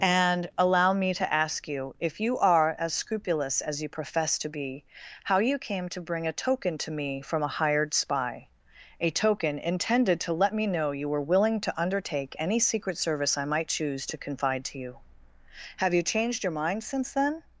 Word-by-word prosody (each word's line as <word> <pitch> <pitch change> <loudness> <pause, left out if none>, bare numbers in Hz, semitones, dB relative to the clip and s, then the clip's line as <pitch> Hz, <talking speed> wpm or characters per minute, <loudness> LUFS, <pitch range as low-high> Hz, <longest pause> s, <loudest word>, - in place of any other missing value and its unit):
And 180 -1 +4
allow 180 +1 +5
me 190 -1 +1
to - - -2
ask 155 0 +1
you, 135 -3 -5
if 165 +1 -3
you 235 +4 0
are 160 -4 +5
as 165 0 -2
scrupulous 160 - -1
as 150 0 -4
you 150 - -5
profess 155 +1 -1
to 150 - -4
be, 140 -2 -7 0.4
how 195 - +3
you 260 +8 +2
came 190 -7 -5
to 175 -1 -9
bring 165 -1 -2
a 160 - -1
token 190 - -1
to - - -4
me 140 -3 -4
from 155 +2 -2
a 145 - -3
hired 150 0 +2
spy - - 0 0.5
a 170 - +1
token 160 -6 +1
intended 180 +3 +2
to 170 - -1
let 195 +5 +2
me 215 0 0
know 165 -7 0
you 140 +1 -4
were 145 0 -1
willing 200 +8 +3
to 165 - -3
undertake 170 -7 -2
any 185 +9 +1
secret 205 -6 +2
service 145 -3 +1
I 140 - -2
might 155 +2 -1
choose 140 -3 -2
to 160 - -4
confide 135 -2 -3
to 135 - -6
you? 125 -1 -10 0.8
Have 185 -1 +1
you 175 0 +4
changed 230 +5 0
your 185 -3 -1
mind 165 +8 -2
since 265 +2 -4
then? 290 +4 0
165 Hz, 200 wpm, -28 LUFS, 150-195 Hz, 0.8 s, allow